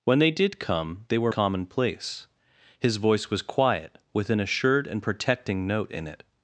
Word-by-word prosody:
When 125 +2 +5
they 155 +2 +7
did 195 +5 +1
come 85 +5 -3
they 115 - +2
were 115 0 +2
commonplace; 95 -4 -1 0.5
his 115 -3 +1
voice 110 0 +2
was 105 -2 0
quiet, 115 - 0
with 105 +1 -1
an 110 -2 +2
assured 130 +8 +3
and 110 0 -5
protecting 110 -2 -1
note 105 +1 -2
in 80 -1 -7
it. 75 - -16
110 Hz, 175 wpm, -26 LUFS, 95-125 Hz, 0.5 s, they